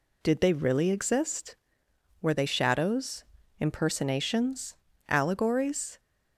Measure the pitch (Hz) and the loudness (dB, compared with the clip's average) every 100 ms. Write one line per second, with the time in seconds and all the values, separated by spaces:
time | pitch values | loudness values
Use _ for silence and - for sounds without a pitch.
0 | _ _ - 151 185 151 135 131 175 196 | _ _ 0 4 4 4 2 2 2 0
1 | - 247 320 - - - _ _ _ _ | 0 0 0 -6 -12 -20 _ _ _ _
2 | _ _ 165 151 143 - 127 127 175 247 | _ _ -2 0 -2 2 2 2 2 0
3 | 262 - - - - _ 151 - 156 - | -4 -12 -16 -20 -20 _ -4 0 -2 0
4 | 139 135 - 226 247 269 - - _ _ | -2 -2 0 0 -2 -4 -12 -16 _ _
5 | - 143 143 196 220 247 277 285 - - | 0 0 2 0 0 0 -2 -4 -10 -14
6 | _ _ _ | _ _ _